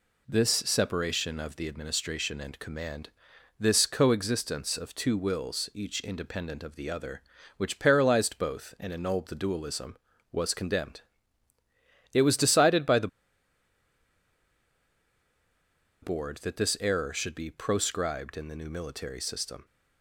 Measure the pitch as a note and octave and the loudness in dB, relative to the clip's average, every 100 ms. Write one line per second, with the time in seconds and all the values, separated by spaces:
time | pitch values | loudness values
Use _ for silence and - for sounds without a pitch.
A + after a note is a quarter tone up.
0 | _ _ - A2 A#2 - - - G2 F2 | _ _ 2 4 4 2 2 2 2 0
1 | E2+ D#2+ E2+ D#2 D#2 - D#2+ D2 D#2 - | 0 0 -2 -4 -6 -6 -8 -6 -4 -4
2 | - D#2 - D2 C#2+ - - D#2 E2 D2+ | -2 -4 -4 -6 -10 -10 -10 -8 -8 -8
3 | - _ _ - _ _ G#2+ G#2 - - | -12 _ _ -20 _ _ 4 6 4 4
4 | C3+ A2+ G2 A#2+ - D2+ D2 - F2 - | 4 4 0 -4 -2 -6 -4 -6 -6 -2
5 | C3 G#2+ F#2+ F2 B1+ - - G2+ G2 - | 0 2 0 -2 -4 -6 -6 -6 -6 -6
6 | G#2+ F2+ E2 G2 E2 D2 D#2 - C#2+ E2+ | -6 -8 -6 -6 -6 -8 -10 -8 -6 -6
7 | C2+ C2+ _ - - _ F#2+ - D3 C#3+ | -8 -12 _ -20 -20 _ -6 2 4 6
8 | C3 A#2 G#2 - D#2+ C#2 - - G2 E2+ | 6 4 2 -2 -4 -4 -12 -10 -8 -4
9 | F2+ F#2+ E2 D2+ G2 E2+ D2+ - C2 - | 0 0 -2 -4 -2 -2 -4 -8 -10 -16
10 | _ _ _ E2+ E2+ - F2+ F#2 C#2 - | _ _ _ -4 -2 -2 -2 -2 -2 -12
11 | _ _ _ _ _ _ _ _ _ _ | _ _ _ _ _ _ _ _ _ _
12 | _ B2+ C#3 C3 C#3+ D#3+ D3+ E3+ D3 A#2+ | _ 6 6 6 4 8 6 6 4 4
13 | G#2 _ _ _ _ _ _ _ _ _ | 2 _ _ _ _ _ _ _ _ _
14 | _ _ _ _ _ _ _ _ _ _ | _ _ _ _ _ _ _ _ _ _
15 | _ _ _ _ _ _ _ _ _ _ | _ _ _ _ _ _ _ _ _ _
16 | - E2 D2 D2 - - G#2 - G2+ F#2 | -6 -6 -6 -6 -8 -2 -2 0 0 0
17 | C#2+ - F2 D#2 D#2+ - - G2+ - - | 0 -4 -6 -6 -8 -6 0 2 0 0
18 | E2+ C#2 C2+ - D#2 D#2 D#2 E2 D#2 - | -2 -2 -8 -10 -10 -10 -8 -8 -8 -8
19 | C#2 B1+ - - - - - _ _ _ | -10 -8 -8 -6 -8 -10 -18 _ _ _